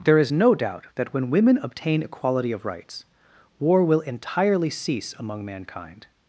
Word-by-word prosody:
There 155 -2 +7
is 150 -1 +3
no 225 +9 +5
doubt - - -6
that 125 - -4
when 130 -2 -3
women 230 - +5
obtain 160 - -3
equality 130 -5 -3
of 105 - -9
rights - - -10 0.6
war 180 +5 +4
will 160 -2 +4
entirely 165 +6 -1
cease - - -5
among 105 -2 -9
mankind. 95 -2 -14
155 Hz, 160 wpm, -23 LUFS, 125-180 Hz, 0.6 s, There